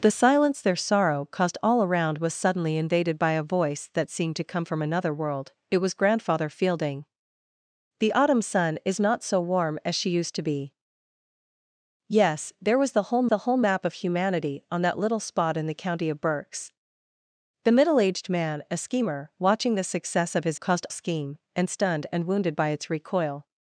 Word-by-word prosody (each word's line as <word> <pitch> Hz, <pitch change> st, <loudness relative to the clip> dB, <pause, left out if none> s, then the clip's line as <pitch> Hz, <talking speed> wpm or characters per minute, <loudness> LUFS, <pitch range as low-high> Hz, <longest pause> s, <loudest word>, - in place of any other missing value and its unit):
The 215 Hz, -, +7 dB
silence 280 Hz, +6 st, +5 dB
their 185 Hz, -4 st, +2 dB
sorrow 160 Hz, -10 st, +2 dB
caused 175 Hz, +3 st, -1 dB
all 230 Hz, 0 st, +4 dB
around 165 Hz, -4 st, 0 dB
was 165 Hz, -1 st, -1 dB
suddenly 175 Hz, -5 st, 0 dB
invaded 165 Hz, 0 st, +1 dB
by 165 Hz, -1 st, +2 dB
a 160 Hz, -1 st, 0 dB
voice 155 Hz, -3 st, -2 dB
that 160 Hz, -4 st, -2 dB
seemed 165 Hz, -3 st, -3 dB
to 170 Hz, -, -4 dB
come 175 Hz, -2 st, -4 dB
from 160 Hz, -2 st, -4 dB
another 165 Hz, +1 st, -1 dB
world 145 Hz, -3 st, -5 dB, 0.2 s
it 185 Hz, -, +3 dB
was 190 Hz, -1 st, 0 dB
Grandfather 195 Hz, -7 st, +1 dB
Fielding. 150 Hz, -4 st, -2 dB, 0.9 s
"The 215 Hz, -2 st, +2 dB
autumn 275 Hz, 0 st, +5 dB
sun 175 Hz, -6 st, 0 dB
is 190 Hz, 0 st, 0 dB
not 210 Hz, +3 st, +1 dB
so 190 Hz, -4 st, +1 dB
warm 170 Hz, -3 st, 0 dB
as 170 Hz, -, -1 dB
she 175 Hz, -1 st, 0 dB
used 170 Hz, -1 st, -2 dB
to -, -, -2 dB
be!" 140 Hz, -3 st, -4 dB, 1.4 s
Yes, 200 Hz, -8 st, +2 dB
there 220 Hz, +6 st, +3 dB
was 270 Hz, -2 st, +1 dB
the 210 Hz, +1 st, +1 dB
whole 245 Hz, 0 st, +3 dB
the 215 Hz, +1 st, 0 dB
whole 250 Hz, 0 st, +3 dB
map 190 Hz, -4 st, +2 dB
of 175 Hz, -, -1 dB
humanity 175 Hz, -5 st, -2 dB
on 175 Hz, 0 st, -1 dB
that 175 Hz, -1 st, +1 dB
little 215 Hz, +3 st, 0 dB
spot 165 Hz, -5 st, -1 dB
in 160 Hz, 0 st, -3 dB
the 155 Hz, -, -6 dB
county 170 Hz, -3 st, -2 dB
of 150 Hz, -1 st, -5 dB
Berks. 155 Hz, -3 st, -4 dB, 0.9 s
The 230 Hz, -, +4 dB
middle 280 Hz, +2 st, +6 dB
aged 190 Hz, -3 st, +1 dB
man, 160 Hz, -5 st, -2 dB
a 170 Hz, -, -2 dB
schemer, 165 Hz, -, -3 dB
watching 215 Hz, +5 st, +2 dB
the 190 Hz, -, -1 dB
success 175 Hz, -1 st, -2 dB
of 175 Hz, -1 st, -1 dB
his 160 Hz, -2 st, -1 dB
caused 175 Hz, +2 st, -1 dB
scheme, 150 Hz, -4 st, -5 dB, 0.2 s
and 180 Hz, +1 st, 0 dB
stunned 175 Hz, -8 st, -1 dB
and 170 Hz, -1 st, -2 dB
wounded 185 Hz, -4 st, 0 dB
by 155 Hz, -2 st, +1 dB
its 150 Hz, +2 st, -5 dB
recoil. 155 Hz, -3 st, -3 dB
175 Hz, 190 wpm, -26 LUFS, 155-200 Hz, 1.4 s, The